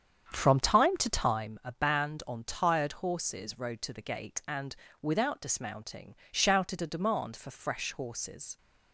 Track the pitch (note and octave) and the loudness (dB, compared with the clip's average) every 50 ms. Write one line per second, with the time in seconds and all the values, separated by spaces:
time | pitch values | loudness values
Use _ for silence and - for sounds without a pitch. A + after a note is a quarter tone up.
0 | _ _ _ _ _ - - - - C#3+ C3+ C3+ - - - G#3+ C4 F4 G4 - | _ _ _ _ _ -8 -6 4 6 6 6 6 6 6 8 8 8 8 6 2
1 | - - - - - C3 A2 A2 A2 G#2+ A2 - - B2+ B2 _ D3+ C#3+ D3+ D3 | -2 -2 0 2 2 2 2 2 -2 -6 -10 -10 -10 -12 -4 _ 2 2 2 2
2 | D3 D3 D3+ D3+ - - B2 A2+ A#2 - - - F#3 E3+ E3 D#3+ D3 D3 - - | 0 -2 -4 -8 -6 -6 -6 -6 -6 -8 -2 2 4 4 4 4 2 0 -4 -4
3 | - F3+ F3+ E3 - - - - - G#3+ A2+ A2+ B2+ A#2+ A#2 A2 - - A#2 - | -2 -2 -2 -2 -4 -6 -6 -6 -8 -10 -8 -6 -6 -6 -4 -6 -8 -8 -8 -10
4 | - - A#2 A2 G#2+ G#2+ _ - - - D3 C#3 C#3 C3+ - - - - - _ | -6 -6 -6 -6 -6 -8 _ -8 -6 -4 -4 -4 -4 -6 -10 -12 -18 -20 -16 _
5 | - D3+ D#3 F#3+ B3 C#4+ - - - C3+ - - C3 G#2+ G#2 G#2+ A2 - - - | 0 2 2 2 2 0 -2 -6 -4 -6 -4 -4 -4 -8 -8 -8 -12 -12 -14 -14
6 | F#2 - - _ - - - - - G#3 F#3+ F#3+ F#3 - - - F3 D3+ - D#3+ | -16 -18 -20 _ -20 -6 0 4 4 6 6 4 2 0 -4 -4 -4 -4 -2 0
7 | F#3 A3 G#3+ D3 B2 A#2 A2+ - - C3+ - - - - B2 - - - - - | 0 0 2 0 -2 -4 -8 -10 -12 -14 -14 -6 -4 -4 -2 -2 -4 -6 -4 -6
8 | C3+ A#2+ A#2 - - - - - - - - _ _ _ _ _ _ _ | -8 -6 -6 -8 -8 -10 -10 -12 -14 -14 -14 _ _ _ _ _ _ _